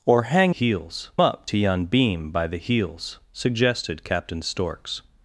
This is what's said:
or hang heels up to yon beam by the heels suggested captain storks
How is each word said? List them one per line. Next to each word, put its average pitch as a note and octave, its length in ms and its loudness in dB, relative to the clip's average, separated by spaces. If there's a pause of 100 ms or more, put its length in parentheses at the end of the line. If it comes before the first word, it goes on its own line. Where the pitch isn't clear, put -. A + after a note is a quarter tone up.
or A#2+ 180 6
hang F3 320 2
heels G2+ 720 -2
up - 260 2
to G#2+ 120 -2
yon F#2 280 2
beam F2+ 460 0
by E2 160 -2
the E2+ 100 -6
heels F2+ 640 -4 (120)
suggested A#2+ 720 -2
captain F2 380 -4
storks - 600 -6 (240)